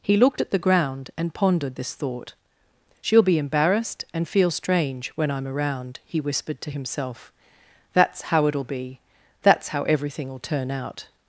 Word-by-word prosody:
He 205 0 +3
looked 255 +5 +5
at - - -2
the 195 - +3
ground 155 -8 +1
and 165 -1 -3
pondered 170 -9 +1
this 130 - -6
thought. 125 -5 -7 0.7
"She'll 225 0 +7
be 180 -4 +3
embarrassed 155 +10 +1
and 165 -1 -3
feel 185 -3 +4
strange 145 -8 -1
when 155 -2 0
I'm 135 -1 -4
around," 135 -2 -4
he 160 - -3
whispered 145 +1 -3
to 150 - -6
himself. 135 -3 -6 0.6
"That's - - +4
how 155 -2 +3
it'll 145 -2 -1
be. 130 0 -7 0.4
That's - - +6
how - - -2
everything'll 145 -3 -2
turn 135 -3 -3
out. 135 -1 -7
145 Hz, 165 wpm, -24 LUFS, 135-170 Hz, 0.7 s, She'll